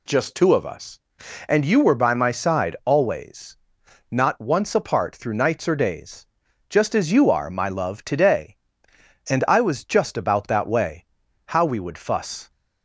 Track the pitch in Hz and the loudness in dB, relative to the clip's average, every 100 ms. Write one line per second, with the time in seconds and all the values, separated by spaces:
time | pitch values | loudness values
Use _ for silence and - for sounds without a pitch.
0 | - 135 - - 185 117 71 - - - | 0 -2 -2 2 4 4 0 -14 -18 -20
1 | _ _ - - - 151 143 247 262 120 | _ _ -20 -16 -2 0 2 4 4 4
2 | 120 120 123 120 165 156 87 - - 147 | 2 2 0 0 0 0 -2 -4 0 0
3 | 120 78 - - - - _ _ _ _ | 0 -4 -10 -20 -20 -20 _ _ _ _
4 | _ 120 135 - 110 175 208 220 - 127 | _ 0 0 -2 -2 -2 0 -4 0 -2
5 | 87 - 120 107 143 160 - 151 110 78 | -2 -8 -6 0 0 0 -4 0 -2 -4
6 | - - _ _ _ _ _ 208 214 220 | -14 -20 _ _ _ _ _ 0 2 0
7 | 160 226 240 82 73 92 98 95 92 104 | 2 4 4 2 -2 -6 -4 -4 -6 -6
8 | - 143 190 85 76 _ _ _ _ _ | -6 2 4 2 -4 _ _ _ _ _
9 | _ _ - 131 - 202 226 131 - 214 | _ _ -4 -2 2 2 2 -4 0 0
10 | 156 117 95 104 - 107 98 113 87 78 | 0 -4 0 0 0 -2 0 0 -2 -6
11 | _ _ _ _ - 165 170 117 87 78 | _ _ _ _ -4 0 0 -2 -6 -10
12 | - 101 - - - _ _ _ | -4 -4 -4 -16 -18 _ _ _